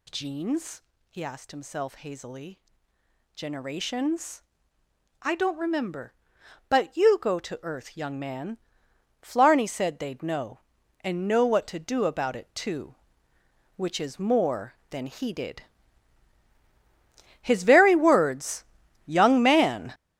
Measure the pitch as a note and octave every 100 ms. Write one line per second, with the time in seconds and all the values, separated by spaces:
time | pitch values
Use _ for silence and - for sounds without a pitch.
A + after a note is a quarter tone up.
0 | - - C#3+ C#3 F#3 D#4 - - _ _
1 | _ F3+ D3+ C3 - D3 C#3 D#3 C3+ -
2 | D3 C#3 B2 C3 D#3 F#3+ _ _ _ _
3 | _ _ _ - D3+ C#3+ C3+ D3 - B3
4 | C#4+ E4 - - _ _ _ _ _ _
5 | _ _ C#4+ E4+ F#4+ D#4 E4+ D#4+ A3+ D3
6 | A#2 _ _ _ - - _ C4+ G3 D#4
7 | G#4+ G4 A3 F3 - F#3 E3+ C#3+ - D#3+
8 | D3 C#3 C#3 C3 E3 A3+ _ _ _ _
9 | _ _ - A#3+ C#4 D4 G#3+ - F3+ D3
10 | C#3+ B2+ D#3+ D#3 A2+ - _ _ _ _
11 | F#3+ F3 F#3+ A3 B3 G#3+ - F3 D#3+ B3+
12 | F3+ D3 C3 B2 - - - D#3 F2+ _
13 | _ _ _ _ _ _ _ - F#3 -
14 | D3 - G3+ B3 D#3+ A#2 G#2+ _ _ C#3+
15 | C3 - B3 D#3 G#2 - _ _ _ _
16 | _ _ _ _ _ _ _ _ _ _
17 | _ _ _ _ - A3 F3+ D4+ G4 E4+
18 | E4 A#3+ D3 C3 - - _ _ _ _
19 | - E3 A3 C4 A#3+ D#4 F3 A2+ F2 -
20 | _